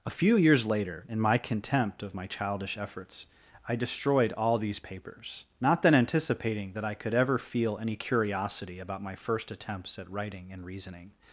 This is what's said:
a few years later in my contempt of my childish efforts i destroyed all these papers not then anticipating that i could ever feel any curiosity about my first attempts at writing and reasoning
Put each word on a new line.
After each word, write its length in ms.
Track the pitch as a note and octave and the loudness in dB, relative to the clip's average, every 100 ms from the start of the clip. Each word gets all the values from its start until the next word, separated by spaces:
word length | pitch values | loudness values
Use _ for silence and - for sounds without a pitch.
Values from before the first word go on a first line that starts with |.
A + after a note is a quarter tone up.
a 60 | - | -8
few 260 | - F#3 | 2 4
years 300 | A3+ D#3+ C#3 | 6 8 6
later 400 | A2 G#2+ F#2 D#2+ - | 4 0 0 -6 -6
in 100 | A2 | 0
my 180 | G#2+ A#2+ | 4 4
contempt 640 | - A2 - C#3 G#2+ - | 2 -4 0 0 0 -4
of 120 | G2+ | -10
my 100 | G2 | -8
childish 520 | F#2 - G2+ G2+ G2 G#2+ | -10 -6 -4 -4 -6 -6
efforts 500 | G2+ - F#2 - - _ - - - | -8 -10 -12 -12 -12 _ -20 -18 -4
i 80 | |
destroyed 580 | A#2+ A#2 - C#3 C#3 A2 | -2 -2 -2 2 4 4
all 240 | - A2+ A#2 | 2 2 2
these 220 | G#2+ G2 | 0 -6
papers 640 | - F#2 - - - - - _ | -8 -12 -14 -16 -16 -16 -18 _
not 240 | C3 E3+ | 2 6
then 100 | F3 | 8
anticipating 800 | C#3+ A#2 - - A#2 A2+ G#2+ F#2+ | 6 6 0 0 -2 -2 -2 -6
that 120 | F#2+ | -6
i 80 | G#2+ | -6
could 200 | G#2 A2 | -4 0
ever 240 | A#2 C3 B2+ | 2 2 0
feel 400 | - A#2+ A2+ G#2 | 0 0 0 0
any 160 | A2 G#2+ | -4 -6
curiosity 840 | - A#2+ G#2+ G2 G#2 - F2+ F2+ | 0 0 2 -2 -4 -6 -10 -10
about 240 | F#2 F#2+ | -8 -8
my 120 | G2 | -8
first 360 | F#2+ - A2+ - | -8 -4 -4 -4
attempts 480 | G2+ - G2 F#2 - | -10 -8 -8 -8 -12
at 100 | F2+ | -8
writing 380 | G2+ G#2 G2 F#2 | -6 -6 -8 -12
and 120 | F#2+ | -12
reasoning 460 | F2+ F#2+ F#2+ F2 F#2 _ _ | -10 -10 -10 -12 -18 _ _